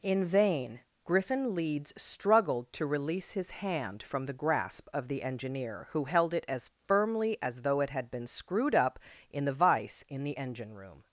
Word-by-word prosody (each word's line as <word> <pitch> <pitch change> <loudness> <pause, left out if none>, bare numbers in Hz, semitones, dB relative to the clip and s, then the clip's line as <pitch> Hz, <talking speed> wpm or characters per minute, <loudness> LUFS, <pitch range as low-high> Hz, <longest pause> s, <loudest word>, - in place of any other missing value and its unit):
In 190 -1 +1
vain 170 - +3 0.2
Griffin 230 +7 +1
Leeds 150 -4 -2
struggled 200 - +3
to 155 - -1
release 150 +5 -2
his 190 -4 -3
hand 140 - -4
from 135 +3 -4
the 140 - -5
grasp 150 +4 0
of 140 -4 -3
the 135 0 -4
engineer, 130 -3 -5
who 155 -3 -1
held 170 +3 +3
it 170 - -1
as 130 -2 -5 0.2
firmly 220 +2 +3
as 125 0 -4
though 140 +2 +2
it 140 -1 0
had 130 -4 -4
been 120 -1 -7
screwed 215 - 0
up - - +4 0.3
in 140 -1 -3
the 140 - +1
vise 175 +7 +4
in 140 -1 -7
the 145 -1 -5
engine 120 -5 -8
room. 95 -1 -18
145 Hz, 185 wpm, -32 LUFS, 130-185 Hz, 0.3 s, up